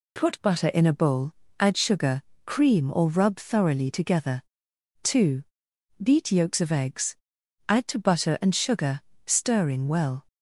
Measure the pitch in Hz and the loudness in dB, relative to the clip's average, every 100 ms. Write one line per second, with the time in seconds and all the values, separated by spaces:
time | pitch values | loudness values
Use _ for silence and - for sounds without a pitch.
0 | _ - 339 - 208 175 156 170 165 147 | _ -4 -4 0 -2 0 0 2 2 2
1 | 160 131 139 _ - _ 196 196 - 190 | 0 0 -4 _ -20 _ 0 0 -2 0
2 | 139 135 _ - - - 294 202 135 175 | 0 -2 _ -20 -10 0 2 4 0 0
3 | 165 165 208 196 - 220 175 135 135 - | 0 2 0 -2 -4 0 0 0 -2 -4
4 | 175 170 139 127 _ _ _ _ _ _ | -2 -2 -2 -8 _ _ _ _ _ _
5 | - 269 175 131 - _ _ _ _ _ | -2 2 2 0 -8 _ _ _ _ _
6 | 202 302 - 185 170 - 160 156 131 - | 2 2 2 0 2 -2 0 0 -2 -4
7 | - - _ _ _ _ - 220 - 240 | -8 -8 _ _ _ _ 0 0 0 -2
8 | 190 170 - 151 190 175 - 233 143 143 | 0 2 0 0 0 0 -2 -2 -2 -4
9 | _ - - - - 226 156 131 135 165 | _ -20 -4 -2 0 0 0 -2 -2 0
10 | 143 131 _ _ | -2 -4 _ _